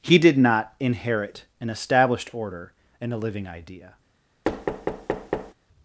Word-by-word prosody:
He 175 - +9
did 170 -4 +7
not 110 -4 +4
inherit 120 -5 -2 0.2
an 120 - -6
established 125 +2 +2
order 95 -6 -9 0.3
and 120 0 -5
a - - -4
living 105 -3 -6
idea. 85 +2 -17
110 Hz, 115 wpm, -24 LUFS, 100-120 Hz, 0.3 s, He